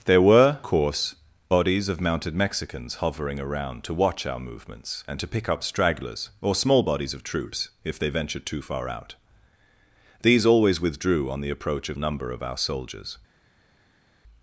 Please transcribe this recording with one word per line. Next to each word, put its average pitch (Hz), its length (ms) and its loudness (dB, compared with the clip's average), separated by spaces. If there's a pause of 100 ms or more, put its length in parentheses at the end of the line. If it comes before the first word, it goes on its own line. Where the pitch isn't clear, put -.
There 92 160 8
were, 123 420 8
course, 73 500 0 (360)
bodies 92 380 2
of 87 140 -4
mounted 82 340 -2
Mexicans 76 600 -4
hovering 73 440 -4
around 69 440 -6
to 85 100 -8
watch 90 320 0
our 64 140 -6
movements 58 680 -14
and 69 120 -8
to - 80 -6
pick 110 220 -6
up 80 140 -2
stragglers, 71 680 -2 (100)
or 101 140 0
small 135 260 4
bodies 71 320 -2
of 67 100 -12
troops, - 460 -6 (160)
if 78 140 -6
they 78 100 -2
ventured 73 380 -6
too 71 160 -6
far 64 260 -6
out. 58 260 -12 (1080)
These 117 240 6
always 107 340 6
withdrew 80 480 0
on 67 120 -6
the 71 100 -4
approach 71 380 -4
of 71 100 -8
number 71 360 -4
of 60 120 -8
our 62 140 -8
soldiers. 64 600 -8 (1300)